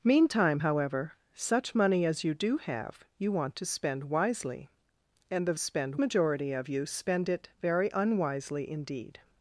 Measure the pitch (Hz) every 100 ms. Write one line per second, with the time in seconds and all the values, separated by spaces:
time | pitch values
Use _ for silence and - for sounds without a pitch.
0 | 233 285 320 226 175 151 156 147 143 135
1 | 160 - _ - - 233 - 226 196 185
2 | 165 160 165 151 208 277 - 117 - -
3 | - _ 202 190 139 - 180 - 151 135
4 | 143 151 208 233 127 - 139 _ _ _
5 | _ _ _ 185 180 160 - 160 135 147
6 | 277 208 160 143 139 135 131 139 147 -
7 | - 180 180 180 - _ 175 175 196 190
8 | 214 214 151 139 - 147 139 151 143 135
9 | - - _ _